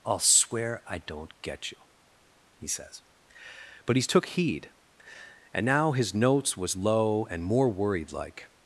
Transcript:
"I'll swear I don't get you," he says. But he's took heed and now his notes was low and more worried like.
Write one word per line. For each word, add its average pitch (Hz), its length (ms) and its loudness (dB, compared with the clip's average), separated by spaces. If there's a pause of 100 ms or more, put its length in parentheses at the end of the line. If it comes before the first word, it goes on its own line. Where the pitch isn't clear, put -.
"I'll 104 140 0
swear 117 680 2
I 95 100 -4
don't 78 440 -10
get - 300 -10
you," - 60 -14 (800)
he 76 120 -14
says. - 340 -10 (840)
But 120 100 2
he's 127 120 2
took - 220 4
heed 120 440 -2 (880)
and 101 80 0
now 147 280 2
his 117 200 0
notes 131 420 2
was 90 220 -4
low 107 540 2
and 85 120 -6
more 120 280 2
worried 92 420 -2
like. 76 380 -10 (140)